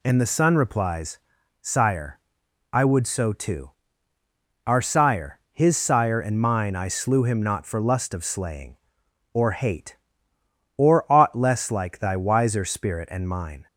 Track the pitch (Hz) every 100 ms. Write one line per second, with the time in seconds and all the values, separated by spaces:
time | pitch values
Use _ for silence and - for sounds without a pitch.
0 | 127 123 120 - 160 165 123 110 92 82
1 | 80 - _ _ _ _ - 139 113 87
2 | 73 - _ _ _ _ _ 123 135 135
3 | 120 - 113 101 - 80 67 _ _ _
4 | _ _ _ _ _ _ - 123 - 160
5 | 147 101 73 - _ - 170 156 - 127
6 | 117 113 104 107 117 117 104 95 92 -
7 | - 135 123 113 107 101 - 113 113 127
8 | - 90 - - 90 73 64 - _ _
9 | _ _ _ 117 117 - 123 80 - -
10 | _ _ _ _ _ _ _ - 147 160
11 | - 147 151 120 127 120 - 107 90 -
12 | 101 95 95 110 120 104 90 - 107 85
13 | 80 92 92 90 82 69 71